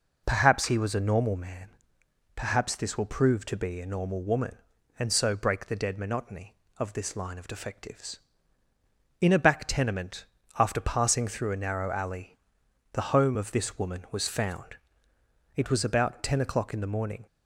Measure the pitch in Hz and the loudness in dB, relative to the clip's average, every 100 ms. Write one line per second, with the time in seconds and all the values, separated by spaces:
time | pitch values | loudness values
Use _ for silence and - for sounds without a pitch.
0 | _ _ - 110 139 - - 117 110 101 | _ _ -2 6 6 6 2 0 2 0
1 | 101 107 120 92 90 90 95 - _ _ | 2 2 2 -2 -6 -12 -16 -20 _ _
2 | _ _ _ - 113 123 - - 110 - | _ _ _ -8 0 0 0 -4 -4 -2
3 | 107 - 131 117 - 107 92 90 90 95 | -4 4 4 4 -2 -4 -4 -4 -6 -4
4 | 92 95 92 120 104 95 _ _ _ - | -4 -4 0 0 0 -8 _ _ _ -6
5 | 120 - 113 101 110 95 - 104 104 98 | 0 2 2 2 0 0 -4 -2 -2 -2
6 | 98 120 - 90 98 _ _ _ 107 104 | -4 -4 -6 -14 -16 _ _ _ -6 -4
7 | 98 104 92 90 90 104 104 - - - | -6 -6 -8 -10 -10 -10 -10 -12 -16 -14
8 | - - _ _ _ _ _ _ _ _ | -14 -14 _ _ _ _ _ _ _ _
9 | _ _ 175 185 156 143 - - 123 98 | _ _ 6 8 6 4 -2 0 0 0
10 | 90 - - _ _ - 110 - - 123 | -6 -12 -18 _ _ 2 2 2 0 2
11 | 117 - 113 - 113 98 98 95 95 95 | 2 2 -2 -4 -4 -2 -2 -2 -2 -2
12 | 95 92 95 _ _ _ _ _ _ - | -4 -6 -12 _ _ _ _ _ _ -6
13 | - 139 135 120 98 120 - - 92 90 | 2 4 4 0 -2 -2 -2 -6 -6 -6
14 | - 101 - - 101 87 - - _ _ | -8 -6 -4 -2 -2 -4 -12 -20 _ _
15 | _ _ _ _ _ - 127 123 117 120 | _ _ _ _ _ -4 0 0 2 2
16 | 120 - - 139 127 - - 107 98 107 | 2 -2 -2 0 2 0 -2 -4 -2 -2
17 | 110 101 - _ | -4 -6 -14 _